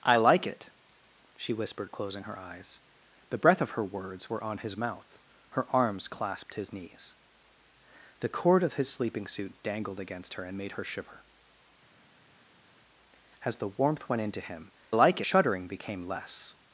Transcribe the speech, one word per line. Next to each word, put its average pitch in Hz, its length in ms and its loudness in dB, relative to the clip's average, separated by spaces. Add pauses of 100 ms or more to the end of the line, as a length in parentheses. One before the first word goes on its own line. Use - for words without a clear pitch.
"I 123 120 8
like 123 320 8
it," - 240 -10 (680)
she - 160 -4
whispered, 107 380 -4
closing 101 320 -8
her 101 140 -10
eyes. 90 420 -14 (500)
The - 80 -4
breath 175 240 6
of 131 100 0
her 110 140 -2
words 95 440 -8
were 110 140 -4
on 107 160 -4
his 101 160 -6
mouth. 110 440 -8 (320)
Her - 180 -2
arms 113 380 2
clasped - 480 -6
his 101 180 -6
knees. - 420 -12 (1040)
The 117 100 -2
cord 180 340 4
of 156 100 -2
his 135 180 0
sleeping 110 360 -2
suit - 360 -6
dangled 101 360 -6
against 92 360 -10
her 98 80 -8
and 92 140 -8
made 98 160 -6
her 101 100 -6
shiver. - 400 -10 (2250)
As 120 140 -2
the 107 100 -4
warmth 135 420 0
went 117 120 0
into 104 200 -4
him, 82 300 -12 (180)
like 131 320 6
shuddering 104 460 2
became 92 400 -8
less. - 480 -10 (180)